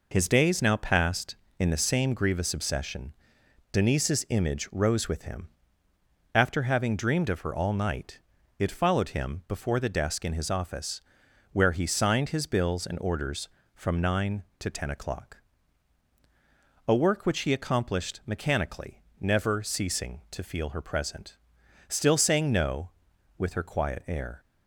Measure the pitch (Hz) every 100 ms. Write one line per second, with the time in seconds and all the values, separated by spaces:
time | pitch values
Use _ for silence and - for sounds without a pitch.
0 | _ 95 90 123 160 180 117 107 - 92
1 | 85 87 - - _ _ 90 78 - 127
2 | 131 120 98 90 87 78 - 69 69 73
3 | 67 - _ _ _ _ _ 101 104 147
4 | - 143 - 113 82 71 - 95 107 113
5 | - 80 - 117 82 _ _ _ _ _
6 | _ _ _ 113 127 160 127 131 120 104
7 | 113 165 143 87 78 73 95 101 101 65
8 | - - _ _ _ _ 98 - 175 170
9 | 87 - 65 82 - 98 - 123 123 90
10 | 76 - 87 82 80 95 87 71 - -
11 | _ _ _ _ _ 101 95 82 85 -
12 | 104 117 143 156 147 98 87 90 - 87
13 | 92 82 69 71 - _ _ _ - 85
14 | 90 95 101 101 - _ - - 71 71
15 | - 64 - - _ _ _ _ _ _
16 | _ _ _ _ _ _ _ _ - 117
17 | 175 208 185 - 156 135 - 127 120 92
18 | - - - 107 147 135 82 - - -
19 | _ _ 98 104 110 104 104 - 95 -
20 | 64 62 - - - 82 76 85 - 78
21 | 73 73 - _ _ _ _ - - -
22 | 143 151 - 156 156 104 73 67 87 _
23 | _ _ _ _ 92 - 82 - 73 64
24 | - 80 62 62 _ _